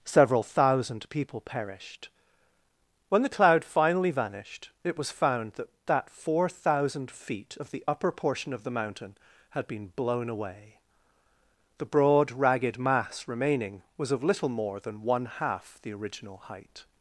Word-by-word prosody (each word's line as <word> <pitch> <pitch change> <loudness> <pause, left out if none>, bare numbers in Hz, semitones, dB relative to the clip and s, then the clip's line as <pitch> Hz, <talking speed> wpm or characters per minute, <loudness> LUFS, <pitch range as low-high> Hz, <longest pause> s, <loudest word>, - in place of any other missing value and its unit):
Several 130 -6 +6
thousand 130 -2 +2
people 135 -7 -5
perished. 95 -3 -9 1.0
When 200 +2 +5
the 275 - +1
cloud 170 -8 +7
finally 175 +3 +3
vanished 105 - -6 0.2
it 170 -2 -2
was 150 - -3
found 115 -6 0
that - - -9 0.2
that - - +1
four 165 +3 0
thousand 145 -7 -1
feet - - -10
of - - -10
the - - -8
upper 150 +5 +1
portion 145 -3 -3
of 120 -4 -9
the 130 - -4
mountain 105 -4 -6 0.3
had - - -5
been 105 -2 -9
blown 120 -2 -2
away. 105 -1 -9 1.0
The - - -5
broad, 145 -1 +5
ragged 130 -2 +2
mass 130 -2 0
remaining 120 -7 -1
was 145 -3 -4
of 140 - 0
little 195 -7 +2
more 105 -4 -4
than 105 +1 -10
one 125 +1 +1
half 120 - -5
the 110 - -9
original 100 -1 -10
height. - - -16
125 Hz, 150 wpm, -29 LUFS, 110-145 Hz, 1.0 s, cloud